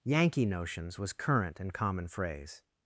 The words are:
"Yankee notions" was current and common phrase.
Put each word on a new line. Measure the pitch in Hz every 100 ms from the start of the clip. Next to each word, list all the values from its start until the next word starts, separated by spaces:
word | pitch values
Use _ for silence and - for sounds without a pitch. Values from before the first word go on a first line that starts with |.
"Yankee | 120 151 170 -
notions" | 110 90 85 - 85 87
was | 98
current | - - 135 90 -
and | 95
common | - 104 92 87
phrase. | - 90 73 71 - _ _